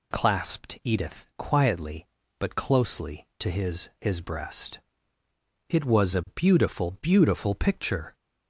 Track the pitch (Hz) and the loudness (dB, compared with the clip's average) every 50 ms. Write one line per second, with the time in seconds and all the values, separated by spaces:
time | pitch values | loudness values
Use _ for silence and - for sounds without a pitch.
0 | _ _ - - - 110 101 92 - - - - - - - - _ 123 110 98 | _ _ -4 2 2 2 2 2 -2 -4 -4 -4 -8 -14 -16 -8 _ 0 0 0
1 | 87 - - - - _ _ - - - 147 143 143 123 90 85 78 76 78 - | -2 -6 -10 -16 -20 _ _ -12 -4 0 2 2 4 2 0 -2 -6 -8 -10 -10
2 | - _ _ _ _ _ _ _ 98 95 - - - - 139 131 123 - - - | -14 _ _ _ _ _ _ _ -6 -6 -4 -8 0 2 2 2 2 0 -2 -6
3 | 82 76 76 - _ _ _ _ - 95 82 98 95 90 85 87 - - _ _ | -6 -8 -8 -12 _ _ _ _ -4 -4 -2 -2 -4 -4 -4 -6 -8 -10 _ _
4 | - 107 95 85 85 - 87 76 - - - - - - - - _ _ _ _ | -4 -2 -2 -2 -4 -6 -8 -8 -8 -8 -8 -8 -8 -8 -12 -16 _ _ _ _
5 | _ _ _ _ _ _ _ _ _ _ _ _ _ _ - 160 143 127 113 107 | _ _ _ _ _ _ _ _ _ _ _ _ _ _ -2 -2 2 4 4 4
6 | 101 92 90 92 85 - _ - - 185 190 147 110 85 - - 92 85 95 - | 4 4 2 -2 -2 -4 _ 0 2 4 6 6 4 2 0 -4 -4 -4 -4 -6
7 | - 160 185 208 170 107 90 - - 101 101 - - 196 - _ - - 98 82 | 0 2 4 6 6 4 4 0 -2 -4 -2 2 0 0 0 _ -4 -4 -4 -4
8 | 78 - _ _ _ _ _ _ _ | -4 -10 _ _ _ _ _ _ _